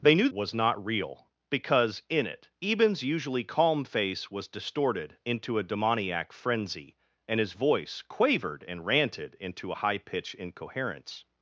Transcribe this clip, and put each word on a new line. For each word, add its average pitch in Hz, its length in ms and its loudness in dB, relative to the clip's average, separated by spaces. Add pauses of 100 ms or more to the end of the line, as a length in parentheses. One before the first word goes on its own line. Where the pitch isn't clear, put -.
They 151 120 10
knew 226 160 4
was 104 220 -2
not 113 320 2
real 95 400 -4 (240)
because, 123 580 2
in 147 200 0
it, - 220 -12 (120)
Eben's 208 400 2
usually 131 420 -2
calm 156 400 2
face 101 460 -2
was 98 180 -6
distorted 104 760 -2
into 117 320 -2
a 104 60 0
demoniac 101 680 0
frenzy 107 640 -4 (320)
and 113 120 0
his 110 140 0
voice 127 540 0
quavered 123 600 0
and 87 180 -8
ranted 110 540 0
into 92 320 -8
a 85 60 -4
high 104 220 -2
pitched - 380 -8
incoherence. 95 880 -10 (180)